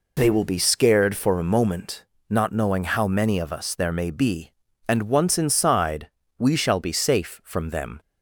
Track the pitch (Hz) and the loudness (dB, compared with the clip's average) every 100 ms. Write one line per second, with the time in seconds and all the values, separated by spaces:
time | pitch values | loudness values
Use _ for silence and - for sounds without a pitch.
0 | _ - 117 107 95 90 - - 120 107 | _ 2 2 4 0 -2 -2 2 4 6
1 | 101 101 107 90 85 110 110 87 - - | 4 0 0 0 2 2 2 -2 -8 -18
2 | _ _ _ 107 110 110 104 95 90 - | _ _ _ -2 0 -2 0 0 -2 -2
3 | 104 95 110 95 80 82 - - 87 85 | 0 0 0 0 -4 -8 -8 -4 -2 -2
4 | 87 78 131 85 78 _ _ _ - 117 | -4 -2 -2 -2 -10 _ _ _ -2 -2
5 | 104 139 175 - 151 - 165 117 82 78 | 2 0 2 0 0 0 2 2 0 -4
6 | 78 _ _ _ 123 151 - 95 82 - | -10 _ _ _ 0 2 0 0 -2 -2
7 | - 123 - - - 92 82 78 67 76 | 0 0 -2 -16 -8 -6 -4 -6 -8 -12
8 | _ _ | _ _